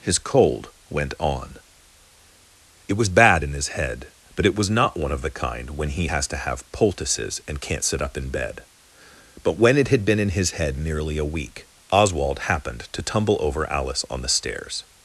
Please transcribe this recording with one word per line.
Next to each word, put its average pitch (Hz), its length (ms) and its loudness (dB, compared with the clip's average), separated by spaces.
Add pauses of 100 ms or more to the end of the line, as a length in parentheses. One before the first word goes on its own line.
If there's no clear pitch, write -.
His 95 160 0
cold 67 540 2 (180)
went 71 300 -4
on 71 400 -4 (1300)
it 101 100 -2
was 110 100 2
bad 90 380 8
in 71 100 -4
his 69 160 -4
head, 64 380 -6 (280)
but - 120 2
it 95 80 4
was 104 160 0
not 113 280 2
one 73 120 -2
of 67 100 -4
the - 80 -4
kind 62 420 -6
when 73 180 -2
he 78 180 -2
has 76 240 -2
to - 80 -6
have - 340 -6
poultices - 800 0
and 73 120 -6
can't - 220 -6
sit - 200 -2
up 67 140 -6
in 67 120 -6
bed. 65 340 -6 (800)
But 82 160 0
when 120 180 6
it 139 120 2
had 123 160 2
been 107 160 4
in 104 80 2
his 90 240 0
head 71 240 -2
nearly 76 420 -4
a 76 160 -4
week, - 340 -10 (220)
Oswald 87 500 2
happened 62 520 -4
to - 100 -6
tumble 107 380 2
over 76 280 -2
Alice 67 400 -4
on 64 140 -6
the 62 60 -6
stairs. - 560 -4 (200)